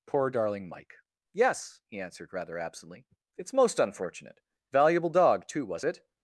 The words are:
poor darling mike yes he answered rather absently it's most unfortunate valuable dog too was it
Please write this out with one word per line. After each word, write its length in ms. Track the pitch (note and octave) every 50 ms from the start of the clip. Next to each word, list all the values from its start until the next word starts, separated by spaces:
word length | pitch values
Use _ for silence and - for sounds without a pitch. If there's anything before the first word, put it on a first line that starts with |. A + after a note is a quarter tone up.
| _
poor 220 | - - C#3+ C3+ C3
darling 380 | B2+ A#2+ A2 G#2 G#2 G2+ F#2+
mike 260 | F2 D#2 D2 C#2+ _ - _ _ _ _ _ _ _ _
yes 480 | F3+ B3 B3+ F3+ - - - - _ _
he 120 | _ A2+ G2
answered 340 | F#2 F2 - - F2 - -
rather 240 | F#2 E2+ E2 E2
absently 480 | E2+ E2+ E2 - - - D#2+ F2+ A2 _ _ _ _ _ _ _
it's 160 | - F3+ - -
most 260 | C4+ B3+ A3 - -
unfortunate 600 | B2+ G2+ - - F#2+ E2+ - - - - - _ _ _ _ _ _ _
valuable 380 | - C3+ D3 D#3 E3+ E3+ E3 E3+
dog 380 | D#3 F#3 F3 C#3 G#2+ F#2 F2
too 180 | - - D#3 C3
was 200 | F#2+ E2+ E2 -
it 180 | D#3 - - _ _ _ _